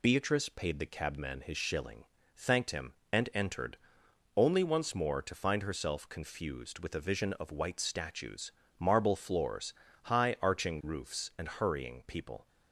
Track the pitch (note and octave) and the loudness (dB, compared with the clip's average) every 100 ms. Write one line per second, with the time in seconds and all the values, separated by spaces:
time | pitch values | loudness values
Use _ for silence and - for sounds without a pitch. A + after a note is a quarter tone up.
0 | A#2+ C3 - D3 - - F2+ D2 D2+ - | 6 4 4 0 0 -4 -2 -2 -4 -2
1 | D2+ C#2+ C2+ C2 - D#2 - D#2 B1 A1 | -4 -2 -6 -6 -6 -4 -2 -2 -4 -14
2 | - _ _ - - B2 A#2+ D2 B1+ - | -20 _ _ -6 2 2 2 -6 -8 -14
3 | _ G#2+ B2 G#2 G2 - A#1+ - - _ | _ 2 2 0 -2 -2 -8 -8 -20 _
4 | _ _ _ - C3 F#3 F3+ D#3+ D#3 - | _ _ _ 6 6 6 2 0 0 0
5 | D2+ C#2 - - G2 G2+ G2 F#2 D#2+ D2 | 0 0 -4 -2 0 2 0 -2 -2 -2
6 | - - D2+ - D#2+ B1+ A#1+ - E2+ D#2+ | -6 -10 -10 -6 -6 -6 -10 -8 -6 -4
7 | E2 G2 G2+ F#2+ E2 D2 E2 - - - | -2 0 -2 -2 -6 -2 -4 -2 -4 -2
8 | D#2+ - A#1 G1+ - _ _ _ F2+ A2 | -6 -8 -10 -10 -12 _ _ _ 4 6
9 | G#2 F#2+ - F2+ C2+ G1+ - - - - | 6 2 2 2 2 -2 -8 -12 -20 -20
10 | - A#2+ A#2+ - F#2+ F#2 F#2 D#2+ D2+ D#2 | 0 2 2 2 2 2 0 -2 -4 -6
11 | - - - - E2+ - G#2 D2 B1 B1 | -4 -8 -8 -8 -8 0 0 0 -4 -10
12 | - E2+ - G#1+ - _ _ | -8 -8 -6 -14 -14 _ _